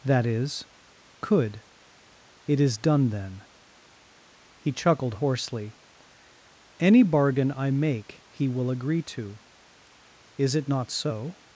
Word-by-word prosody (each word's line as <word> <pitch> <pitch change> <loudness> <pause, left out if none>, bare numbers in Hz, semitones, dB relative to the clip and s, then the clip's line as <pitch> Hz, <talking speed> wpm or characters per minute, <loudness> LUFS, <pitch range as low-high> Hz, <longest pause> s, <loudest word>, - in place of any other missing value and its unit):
That 130 -3 +3
is 125 +4 -3 0.6
could! 110 0 +1 0.9
It 145 -1 +2
is 135 -6 +3
done 140 +1 +3
then." 95 -2 -9 1.1
He 150 - -3
chuckled 135 -4 +1
hoarsely. 120 -5 -3 1.0
"Any 215 +9 +9
bargain 140 - +2
I 135 +1 -2
make 135 -6 -2
he 140 - -3
will 125 0 -2
agree 140 +6 -2
to. 110 -7 -11 1.0
Is 140 0 +1
it 155 -3 -1
not 130 -4 -2
so?" 150 - -4
135 Hz, 115 wpm, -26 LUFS, 120-145 Hz, 1.1 s, Any